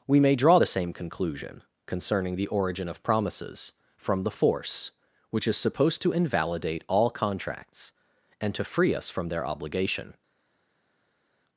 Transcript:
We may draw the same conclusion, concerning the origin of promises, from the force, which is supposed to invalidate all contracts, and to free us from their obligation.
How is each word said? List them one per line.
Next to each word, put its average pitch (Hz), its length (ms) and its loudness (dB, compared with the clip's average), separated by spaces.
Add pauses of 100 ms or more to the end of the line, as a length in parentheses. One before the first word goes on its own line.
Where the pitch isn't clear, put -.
We 143 120 6
may 143 160 6
draw 156 240 6
the 120 100 6
same 87 260 -2
conclusion, 78 680 -6 (220)
concerning 92 520 -2
the 95 100 -2
origin 92 400 -2
of 85 160 -10
promises, - 720 -2 (240)
from 95 260 0
the 110 80 0
force, - 600 0 (400)
which 110 160 0
is 107 100 2
supposed 139 460 0
to 175 100 2
invalidate 85 760 0
all 110 240 4
contracts, - 800 -6 (500)
and 104 140 -2
to 101 100 -4
free 156 300 2
us - 160 -4
from 85 200 -4
their 80 180 -4
obligation. 78 680 -4 (1400)